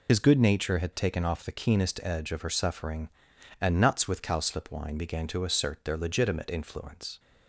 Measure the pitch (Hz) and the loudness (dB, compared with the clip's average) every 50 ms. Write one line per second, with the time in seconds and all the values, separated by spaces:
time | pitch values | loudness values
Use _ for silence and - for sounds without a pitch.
0 | _ - 123 104 - 143 147 135 117 104 101 98 - - 95 87 90 87 _ - | _ 4 4 6 8 6 8 8 8 6 6 4 2 0 0 0 0 -2 _ -2
1 | - 92 - 90 85 85 82 - - - - - - 120 110 98 95 90 - - | -2 0 0 0 0 0 -2 -2 -6 -10 -10 -4 0 2 4 4 4 2 -2 -6
2 | - 92 87 80 78 - 82 78 - 82 - - - 87 - - - 78 78 80 | -4 -4 -4 -4 -4 -6 -6 -6 -4 -4 -4 -2 -2 -2 -2 -4 -6 -6 -4 -6
3 | 78 78 _ _ _ _ _ _ - - - _ 95 92 85 87 107 135 - - | -8 -10 _ _ _ _ _ _ -20 -20 -8 _ 0 2 4 4 4 2 2 0
4 | - - 92 - - - 90 78 - - - 92 - - - 73 76 76 73 76 | -4 -4 -4 -6 -2 -4 -2 -2 -2 -4 -6 -6 -8 -8 -10 -8 -8 -6 -6 -6
5 | 85 82 - 82 80 78 - 90 90 87 - - - - 76 _ _ - 78 78 | -6 -4 -4 -4 -4 -4 -4 -4 -2 -2 -2 -2 -2 -4 -6 _ _ -6 -4 -2
6 | 85 85 - - 123 110 85 78 - - 87 80 76 - - - 82 - 80 - | -4 -2 0 0 0 0 0 -2 -4 -4 -6 -6 -6 -8 -12 -12 -12 -12 -14 -14
7 | - - - - _ _ _ _ _ | -14 -14 -14 -16 _ _ _ _ _